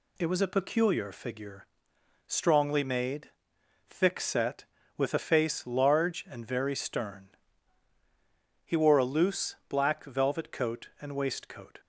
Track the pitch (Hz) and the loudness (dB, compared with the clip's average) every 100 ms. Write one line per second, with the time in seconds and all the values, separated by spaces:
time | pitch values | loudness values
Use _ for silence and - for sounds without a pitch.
0 | _ _ 165 180 190 190 180 226 226 143 | _ _ -4 0 0 -2 -2 0 2 2
1 | 101 - 131 107 104 95 - _ _ _ | -2 -8 -10 -8 -12 -14 -20 _ _ _
2 | _ _ _ - 180 151 143 147 135 127 | _ _ _ -2 4 4 4 -2 0 -2
3 | 127 147 - _ _ _ _ _ _ - | -2 -6 -12 _ _ _ _ _ _ 0
4 | 180 180 - 123 117 - - _ _ - | 0 2 -4 0 -2 -4 -20 _ _ -2
5 | 139 147 - 160 160 - 127 123 139 151 | 0 0 2 2 2 -4 -4 2 4 4
6 | 175 170 - 123 113 127 135 135 - 139 | 0 -4 -12 -12 -4 -2 -2 -4 -4 -4
7 | 107 98 98 _ _ _ _ _ _ _ | -6 -10 -20 _ _ _ _ _ _ _
8 | _ _ _ _ _ _ _ 165 156 147 | _ _ _ _ _ _ _ 4 6 6
9 | 127 143 185 190 - - _ 139 139 151 | 4 2 2 0 -8 -10 _ 0 0 -2
10 | - 127 135 143 151 - 120 120 - _ | -4 0 0 0 -8 -4 -2 -2 -12 _
11 | 147 139 139 - - - 95 - | -8 -4 -4 -4 -12 -16 -16 -20